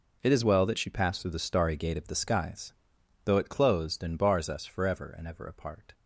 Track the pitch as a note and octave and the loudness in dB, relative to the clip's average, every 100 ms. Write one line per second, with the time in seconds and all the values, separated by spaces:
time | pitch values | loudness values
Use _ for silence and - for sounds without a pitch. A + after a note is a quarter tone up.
0 | _ _ B2+ C3+ A2+ F#2+ F#2+ - - - | _ _ 4 4 6 4 4 0 -4 0
1 | F2+ F2 F#2 D#2+ - F#2 E2+ D2+ E2 D#2+ | 0 0 -6 -6 0 2 2 0 -2 -4
2 | - - - A2 E2 - - _ _ _ | -4 -6 0 0 0 -10 -16 _ _ _
3 | _ _ - G2 - - C#3 F2+ D#2+ - | _ _ 2 2 0 2 2 2 -2 -6
4 | E2+ E2 G2+ F#2 D#2 C#2+ - - F#2 F2+ | -6 0 2 2 -2 -8 -8 -4 -2 -2
5 | D2 - E2 E2+ - - D#2 D#2+ - - | -8 -12 -12 -12 -14 -12 -12 -12 -20 -20